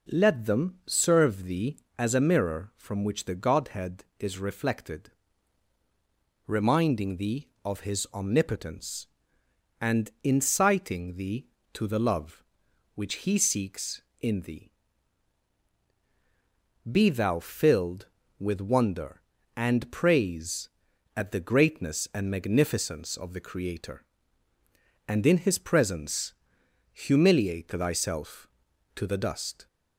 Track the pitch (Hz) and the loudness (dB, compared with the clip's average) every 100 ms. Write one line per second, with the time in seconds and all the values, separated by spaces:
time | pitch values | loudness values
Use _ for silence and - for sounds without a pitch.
0 | - 151 208 139 110 107 185 - - - | -4 2 2 2 0 0 0 -6 -4 0
1 | - 165 147 95 92 90 120 - _ - | 4 6 6 2 -6 -4 -4 -6 _ -2
2 | 117 127 147 170 87 80 101 _ - 101 | 2 4 4 4 2 -4 -10 _ -6 -4
3 | 104 98 - 90 123 147 131 101 92 92 | -2 -4 -6 -2 2 2 0 -8 -8 -10
4 | _ _ 101 92 98 - 139 113 - 80 | _ _ -8 -4 -8 -4 -6 -6 -10 -12
5 | - _ _ _ _ _ _ _ _ _ | -14 _ _ _ _ _ _ _ _ _
6 | _ _ _ _ - 107 107 151 165 113 | _ _ _ _ -2 2 4 4 2 0
7 | 98 90 101 127 - _ 101 98 104 98 | -2 -4 -4 -4 -8 _ -8 -6 -4 -4
8 | - 101 98 131 160 110 82 95 - - | -6 -6 0 0 0 -4 -8 -12 -12 -14
9 | - _ _ _ _ _ _ _ 117 113 | -14 _ _ _ _ _ _ _ 0 0
10 | 107 _ 139 135 135 - 196 196 190 90 | -2 _ 0 2 2 2 4 2 -2 -6
11 | 87 90 95 113 - _ _ - 110 107 | -6 -6 -6 -6 -8 _ _ -6 -2 0
12 | 120 90 80 - _ _ _ _ _ - | 0 0 -4 -20 _ _ _ _ _ -10
13 | 101 - 185 202 - 104 95 - - - | -8 -6 -2 0 0 0 -6 -8 -10 -12
14 | _ _ 120 101 85 78 - _ _ _ | _ _ -2 -2 -6 -14 -18 _ _ _
15 | _ _ _ _ _ _ _ _ _ _ | _ _ _ _ _ _ _ _ _ _
16 | _ _ _ _ _ _ _ _ 117 143 | _ _ _ _ _ _ _ _ 0 4
17 | 214 123 101 85 - - 156 110 87 92 | 4 4 0 0 -6 2 4 4 2 -6
18 | - _ _ _ 98 98 98 127 113 85 | -14 _ _ _ -4 -2 0 2 2 -2
19 | 71 - _ _ _ - 120 120 127 - | -10 -14 _ _ _ -4 0 0 -2 0
20 | 170 156 98 82 85 - - _ _ _ | 4 4 2 -6 -8 -10 -10 _ _ _
21 | _ - 101 101 85 127 156 156 85 76 | _ -8 -4 -6 0 4 4 2 -8 -6
22 | - 101 98 95 95 117 151 117 - 78 | -6 -4 -2 -4 0 2 2 0 -4 -8
23 | - - 90 90 - 92 90 85 - - | -10 -10 -8 -10 -10 -6 -6 -6 -10 -16
24 | _ _ _ _ _ _ _ _ _ _ | _ _ _ _ _ _ _ _ _ _
25 | - 107 107 175 202 185 - 165 104 85 | -4 2 4 4 2 -2 2 2 2 -2
26 | 73 - - _ _ _ _ _ _ - | -6 -8 -8 _ _ _ _ _ _ -14
27 | - 143 180 170 98 85 - 87 87 85 | 2 6 6 6 2 -4 -6 -2 -2 -2
28 | - 80 76 - - _ _ _ _ - | -2 -4 -8 -18 -20 _ _ _ _ -8
29 | 95 98 104 - - - - _ _ | -4 -2 -4 -6 -10 -12 -20 _ _